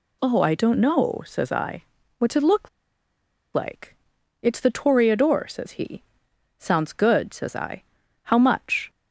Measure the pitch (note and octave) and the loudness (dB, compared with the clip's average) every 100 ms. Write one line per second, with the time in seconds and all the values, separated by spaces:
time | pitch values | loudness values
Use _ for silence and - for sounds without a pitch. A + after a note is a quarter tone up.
0 | _ _ C4 A#3 D#3+ D#3+ A3+ A3+ B3 E4 | _ _ 0 2 2 2 2 2 2 2
1 | - - - - C3+ - - - _ _ | 0 -4 -8 -6 -2 -2 -4 -10 _ _
2 | _ _ A#3 D4+ D4+ G4+ - _ _ _ | _ _ -2 2 2 0 -2 _ _ _
3 | _ _ _ _ _ - - - - _ | _ _ _ _ _ -6 -6 -12 -20 _
4 | _ _ _ _ A#3 - B3+ - C#4+ B3+ | _ _ _ _ -2 2 0 2 2 4
5 | A3+ G#3+ D4+ - - - - - - - | 2 2 2 0 -4 -12 -12 -10 -10 -10
6 | _ _ _ _ _ _ - E3+ D#3 - | _ _ _ _ _ _ 0 0 0 0
7 | A3 G3 E2+ - - - D#2 - _ _ | 2 2 -2 -10 -8 -8 -10 -12 _ _
8 | _ _ - A#3 B3+ G3 - - - _ | _ _ 0 2 4 2 -4 -8 -8 _
9 | _ | _